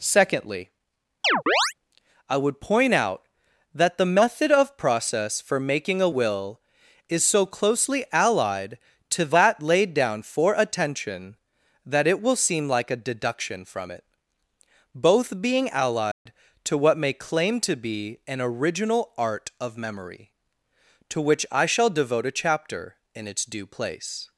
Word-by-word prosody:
Secondly, 105 - +2 1.6
I 130 - -1
would 140 0 -1
point 240 +3 +3
out 95 - +1 0.5
that 175 +3 +2
the 185 -1 +1
method 235 +9 +3
of 280 -1 +4
process 110 -2 -1
for 140 - -3
making 150 +8 -1
a 180 - +4
Will 105 - -3 0.5
is 165 -1 +3
so 205 -2 +5
closely 225 +7 0
allied 105 - +1 0.3
to 170 - +1
that 170 +4 +5
laid 175 +5 +3
down 115 -8 0
for 155 - 0
Attention 135 - -3 0.5
that 145 +3 +1
it 185 +3 +3
will 255 +2 +1
seem 155 -8 +1
like 120 -2 0
a 125 -3 -5
deduction 115 -6 -5
from 95 -2 -10
it, 90 - -15 0.9
both 210 - +2
being 255 +1 +1
allied 115 - -2 0.3
to 150 - 0
what 155 +2 +4
may 140 -3 -1
claim 180 +9 -1
to 185 - +1
be 110 -1 -8
an 135 -1 -6
original 175 - -1
Art 110 -3 -4
of 125 -2 -8
Memory, 105 -6 -11 0.8
to 160 - -5
which 150 0 +2
I - - +2
shall 235 +7 +3
devote 125 - -2
a 135 - -2
chapter 155 -2 -3 0.2
in 110 -2 -12
its 100 -2 -3
due 105 -3 -10
place. - - -8
145 Hz, 145 wpm, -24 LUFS, 115-190 Hz, 1.6 s, so